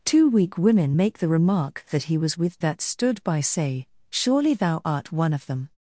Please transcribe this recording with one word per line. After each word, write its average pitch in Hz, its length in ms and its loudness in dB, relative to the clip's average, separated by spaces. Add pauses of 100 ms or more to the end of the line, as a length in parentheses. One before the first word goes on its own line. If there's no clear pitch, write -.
Two 311 260 4
weak 196 280 2
women 170 400 2
make 190 240 0
the 175 80 0
remark 165 640 0
that 147 120 -2
he 160 140 -2
was 156 200 -2
with 170 220 -4
That 160 220 -4
stood - 440 -4
by 156 160 -2
say," 135 460 -4 (240)
Surely 285 440 0
thou 170 300 -2
art 151 280 -4
one 160 220 0
of 143 120 -6
them." 131 260 -8 (200)